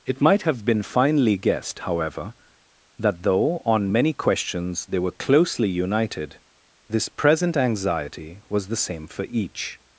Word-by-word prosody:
It 130 0 -4
might 190 +7 +5
have 130 -10 -1
been 110 -3 +2
finely 125 -2 +3
guessed, 95 - -2
however, 85 -4 -4 0.6
that 85 - -1
though 160 - +2
on 110 -4 +2
many 140 +8 +3
questions 90 -7 -2
they 95 - -2
were 90 0 -1
closely 135 - +2
united 90 -2 -2 0.5
this 110 0 0
present 160 +3 +2
anxiety 100 - -2
was 100 -2 -2
the 115 - -4
same 80 -7 -2
for - - -7
each. - - -5
110 Hz, 145 wpm, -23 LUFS, 90-135 Hz, 0.6 s, might